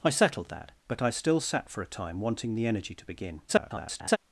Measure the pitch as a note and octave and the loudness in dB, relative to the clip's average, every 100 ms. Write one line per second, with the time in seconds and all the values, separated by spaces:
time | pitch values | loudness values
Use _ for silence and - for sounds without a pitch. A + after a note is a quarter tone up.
0 | E3 - G#3 - F2 E2 - _ - A#2+ | 2 6 4 4 -8 -10 -12 _ -6 0
1 | B2 - D#3+ D#3+ - B2+ - - F2+ - | 0 2 2 2 2 -2 -4 -8 -8 -6
2 | E2+ F2 A2 A2+ A#2 A2 A#2 G#2+ - F2+ | -6 -2 -2 -2 -2 0 0 0 -4 -12
3 | - F2+ F#2 D#2 - - - - - - | -12 -8 -8 -10 0 0 2 -8 -8 -8
4 | - A3+ _ | 0 0 _